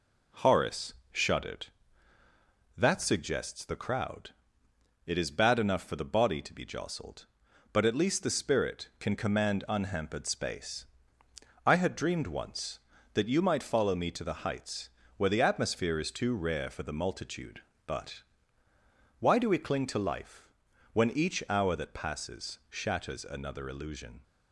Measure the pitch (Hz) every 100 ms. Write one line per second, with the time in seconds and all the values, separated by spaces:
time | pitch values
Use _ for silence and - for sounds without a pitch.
0 | _ _ _ - 135 98 60 - - -
1 | _ - - 80 50 50 - _ _ _
2 | _ _ _ _ _ _ _ - 123 190
3 | - 92 73 71 - - - - - 127
4 | 90 - - _ _ _ _ _ _ _
5 | - 87 78 76 110 120 101 92 - 76
6 | 71 107 117 76 - - 62 62 - -
7 | - - - _ _ _ _ 104 110 123
8 | 190 - 117 - - 131 71 - - _
9 | 110 101 110 104 107 98 - 107 95 87
10 | 78 73 - - 64 57 - - - _
11 | _ _ _ - - _ - 170 175 120
12 | 156 175 107 71 57 - - - _ -
13 | _ - 104 143 190 147 - 117 104 90
14 | 85 - 82 78 90 65 - - - _
15 | - - 98 107 156 208 117 - 87 80
16 | 73 - 120 117 82 78 65 - 78 76
17 | 92 - - - 58 - _ _ - 71
18 | - - _ _ _ _ _ _ _ _
19 | _ _ 127 226 233 175 - 139 135 -
20 | 95 64 - - - _ _ _ _ 107
21 | 113 143 180 - - 101 98 80 73 -
22 | 80 73 - 57 - - _ - - 87
23 | - 65 - 71 69 69 67 67 76 71
24 | 64 58 _ _ _